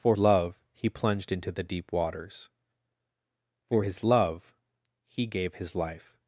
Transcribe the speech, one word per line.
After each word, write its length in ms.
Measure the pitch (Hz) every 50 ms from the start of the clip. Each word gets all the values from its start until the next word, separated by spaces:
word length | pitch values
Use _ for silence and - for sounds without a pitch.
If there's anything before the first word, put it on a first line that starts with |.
For 160 | - 120 110
love 460 | 101 101 104 101 92 87 87 92 _ _ _ _
he 180 | _ - 110
plunged 400 | _ - - 110 104 101 95 -
into 200 | 98 92 - 98
the 120 | 90 - 90
deep 280 | - 95 87 82 _
waters; 600 | - 87 85 82 78 80 82 98 - - - _ _ _ _ _ _ _ _ _ _ _ _ _ _ _ _ _ _ _ _ _ _ _ _
For 160 | _ 123 110
his 220 | 101 101 90 -
love 500 | - 113 123 120 98 82 80 85 _ _ _ _ _ _ _ _ _ _ _ _ _
he 200 | _ _ - 120
gave 300 | 110 104 95 92 90 -
his 180 | - 92 85
life. 440 | - 90 82 80 80 80 _ _ _ _ _